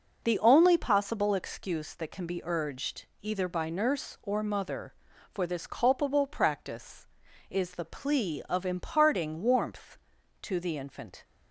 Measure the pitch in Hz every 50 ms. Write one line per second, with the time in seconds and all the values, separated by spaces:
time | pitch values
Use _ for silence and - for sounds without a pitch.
0 | _ _ _ _ _ 233 226 - - 226 269 320 349 359 349 339 - - 214 202
1 | 202 - 226 196 208 208 202 185 - - - - - 196 170 156 151 - - -
2 | 165 156 - 190 180 165 180 170 - - 170 165 151 147 135 123 - - - -
3 | - _ _ _ - 214 214 185 185 175 175 170 160 160 165 180 214 247 285 269
4 | - - - _ - - 202 208 214 208 208 202 190 - 143 120 98 - - -
5 | _ - - - - _ _ - 185 170 180 170 - - - - - 247 262 -
6 | 294 269 269 294 277 269 - - 214 156 147 - _ - 117 123 - - - -
7 | - - - - - - - - - - - 190 180 170 - - 156 - - -
8 | - 277 294 269 214 175 151 135 - - 175 185 180 185 180 180 - - - 302
9 | 302 311 269 190 160 156 156 160 190 240 254 233 165 117 95 - - - - -
10 | _ _ _ _ _ _ _ _ - - 190 175 170 180 160 147 135 139 - -
11 | 123 95 - - - _ _ _ _ _